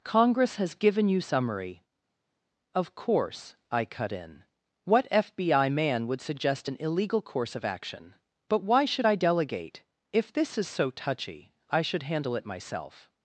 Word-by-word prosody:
"Congress 240 +3 +4
has 185 -6 -2
given 210 +4 +4
you 190 -1 +3
summary" 105 - -2 0.9
"Of - - -1
course," - - -2 0.2
I 120 -1 +2
cut 105 -1 -6
in. 85 -7 -11 0.4
"What 235 +7 +5
F 210 0 +2
B 180 -5 0
I 135 0 +6
man 140 -5 +1
would 130 +1 -3
suggest 140 -2 -2
an 135 -1 -4
illegal 195 +7 0
course 120 -9 -5
of - - -7
action? 85 +3 -7 0.3
But 215 0 +3
why 240 +8 +5
should 265 -5 +2
I 215 -1 +6
delegate? 170 - 0 0.3
If 220 +1 +1
this 305 -5 -1
is 205 -5 0
so 135 - 0
touchy, 130 - -7 0.2
I 160 +2 +3
should 175 -1 -2
handle 145 -4 -2
it 115 - -6
myself. 95 -3 -10
160 Hz, 170 wpm, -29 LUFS, -, 0.9 s, I